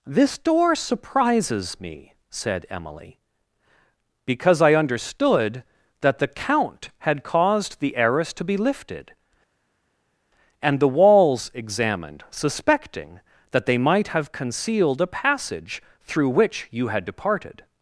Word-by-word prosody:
"This 265 - +2
door 330 +3 +3
surprises 230 - -1
me," 85 -5 -15 0.2
said - - -5
Emily, 80 -5 -14 1.1
"because 160 +8 +2
I 155 -2 +7
understood, 130 - 0 0.4
that - - +2
the - - 0
Count - - -2
had 150 -4 -2
caused 190 +4 0
the 140 - -3
arras 125 +8 +1
to - - -8
be 200 +2 -2
lifted, 275 +7 -5 1.5
and 145 -2 +2
the 145 0 +4
walls 170 - +6
examined, 105 - -4
suspecting, 300 - -2 0.3
that - - 0
they 125 -1 +3
might 185 +12 +2
have 160 -4 -3
concealed 145 - -2
a 180 - +1
passage 280 +8 -3 0.2
through 145 -5 -1
which 215 - +1
you 120 +2 -4
had 105 -5 -4
departed." - - -5
150 Hz, 120 wpm, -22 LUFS, -, 1.5 s, I